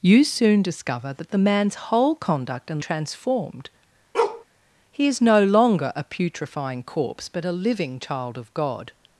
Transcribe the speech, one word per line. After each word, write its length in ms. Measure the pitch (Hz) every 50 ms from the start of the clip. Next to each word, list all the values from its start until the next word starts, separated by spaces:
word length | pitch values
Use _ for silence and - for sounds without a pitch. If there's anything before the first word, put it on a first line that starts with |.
| -
You 200 | 180 208 247 294
soon 400 | - - - 240 214 208 208 185
discover 500 | 185 165 - - - 127 120 117 139 135
that 160 | - 165 _
the 80 | -
man's 380 | 196 196 202 202 202 208 202 -
whole 400 | - - - 226 233 254 294 320
conduct 560 | - - - 160 139 127 117 131 123 _ -
and 100 | 160 151
transformed. 880 | 147 - 170 156 156 - - - - 254 262 240 170 - - - - - _ _ _ _ _ _ _ _ _ - 440 370 - - - _ _ _ _ _ _ _ _ _
He 160 | _ - 285
is 140 | 285 254 -
no 240 | 240 233 220 208 202
longer 480 | 196 196 214 240 247 208 156 139 127 -
a 80 | 143
putrefying 800 | 147 _ - - 180 170 - - 156 - - 151 139 131 127 123
corpse 460 | 123 - - 160 135 113 - - - -
but 160 | - 180 165
a 80 | 180
living 480 | 175 180 185 233 247 190 170 131 127 127
child 360 | - - 147 131 127 123 113
of 160 | 127 113 _
God. 380 | _ 165 151 139 120 104 - - _ _ _ _ _